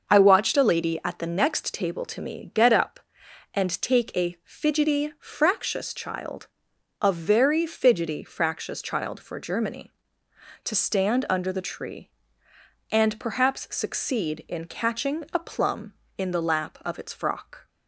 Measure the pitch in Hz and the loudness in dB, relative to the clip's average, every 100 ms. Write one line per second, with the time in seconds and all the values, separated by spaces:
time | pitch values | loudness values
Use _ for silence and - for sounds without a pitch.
0 | _ 202 196 185 - 285 254 165 165 165 | _ 8 8 8 4 2 4 2 0 -2
1 | 180 - 170 170 277 320 - - 170 170 | -6 -6 -4 0 0 0 -6 -4 -6 -4
2 | - - 151 - - - 240 - - - | -8 -8 -8 -8 -4 4 6 4 2 -8
3 | _ _ - - _ - 190 - - 254 | _ _ -20 -20 _ -2 -2 -2 2 0
4 | 233 - 175 180 _ - 302 302 302 - | 2 -2 -2 -4 _ -2 0 2 2 0
5 | - - - - 320 440 - - - - | -2 -8 -20 2 2 2 -4 -6 -8 -10
6 | - - - - - _ _ _ _ _ | -8 -8 -8 -10 -14 _ _ _ _ _
7 | 202 170 165 214 277 311 330 - 254 180 | 0 0 2 4 4 2 -2 4 4 4
8 | 165 151 - - 165 160 - - - 151 | -2 -4 -8 -2 -2 -2 -8 -8 -4 -4
9 | - - - - - 202 208 - - _ | -4 -8 -10 -10 -4 -2 -2 -6 -16 _
10 | _ _ _ _ - - - 208 - 196 | _ _ _ _ -20 -12 -6 -4 0 0
11 | 190 254 - 185 185 185 - - 123 - | 2 2 2 0 0 -4 -6 -8 -10 -10
12 | - _ _ _ _ - - _ _ 220 | -16 _ _ _ _ -20 -20 _ _ 2
13 | 220 214 233 247 262 262 - - - - | 2 0 -6 0 0 0 -12 -6 -6 -6
14 | - 247 160 156 - 165 170 - 226 226 | -2 -2 -2 -4 -6 -8 -8 -4 -4 -2
15 | 277 311 - - - - 156 123 - _ | -4 -4 -4 -6 -4 -2 0 0 -10 _
16 | _ - 185 175 165 156 156 - 175 - | _ -6 -4 -2 0 0 -2 -8 -8 -8
17 | - - 156 - - - _ _ | -12 -4 -4 -4 -10 -20 _ _